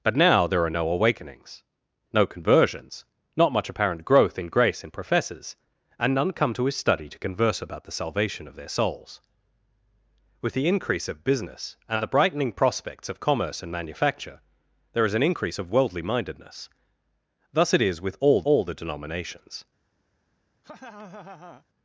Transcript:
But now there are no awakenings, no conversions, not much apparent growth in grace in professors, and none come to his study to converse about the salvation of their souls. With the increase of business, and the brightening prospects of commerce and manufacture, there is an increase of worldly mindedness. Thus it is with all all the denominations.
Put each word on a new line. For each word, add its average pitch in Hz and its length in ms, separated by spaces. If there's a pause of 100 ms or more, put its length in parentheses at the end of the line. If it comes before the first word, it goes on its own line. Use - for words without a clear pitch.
But 107 120
now 131 320
there 87 160
are 82 60
no 82 200
awakenings, 87 720 (480)
no 107 140
conversions, 87 800 (300)
not 160 160
much 110 180
apparent 90 360
growth 127 340
in 87 80
grace 120 360
in 95 80
professors, - 640 (440)
and 127 160
none 156 180
come 127 220
to 123 100
his 139 100
study 78 340
to - 100
converse 98 420
about 80 220
the - 80
salvation 85 560
of 67 80
their 73 120
souls. - 540 (1200)
With 117 120
the 135 140
increase 170 400
of 78 160
business, 110 540 (100)
and 110 140
the 110 60
brightening 143 440
prospects - 580
of 95 100
commerce 104 420
and 85 100
manufacture, 87 680 (520)
there 117 120
is 101 80
an 113 100
increase 143 360
of 90 120
worldly 104 300
mindedness. 95 680 (840)
Thus 165 200
it 156 80
is 90 200
with 95 180
all 135 240
all 139 220
the 85 100
denominations. 80 920 (2250)